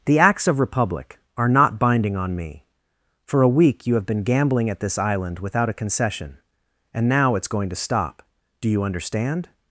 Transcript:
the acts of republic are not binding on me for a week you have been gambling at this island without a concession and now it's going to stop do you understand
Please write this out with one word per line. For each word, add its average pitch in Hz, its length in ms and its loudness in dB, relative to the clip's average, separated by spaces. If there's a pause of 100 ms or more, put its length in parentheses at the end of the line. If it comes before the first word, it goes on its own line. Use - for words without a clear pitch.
the 151 140 4
acts 196 280 4
of 143 120 2
republic 98 600 -2 (180)
are 117 100 0
not 127 320 4
binding 117 360 2
on 92 200 -4
me 80 300 -10 (600)
for 139 160 2
a 127 80 6
week 143 380 4
you 120 80 2
have 107 100 0
been 107 180 -2
gambling 123 460 0
at 98 100 -6
this 101 180 -4
island 95 420 -2
without 113 300 -2
a 107 40 -6
concession 101 640 -6 (540)
and 117 140 -2
now 131 280 2
it's 95 120 -4
going 101 220 -4
to 90 60 -8
stop - 480 -6 (360)
do 113 100 -2
you 104 140 0
understand 110 680 -4 (200)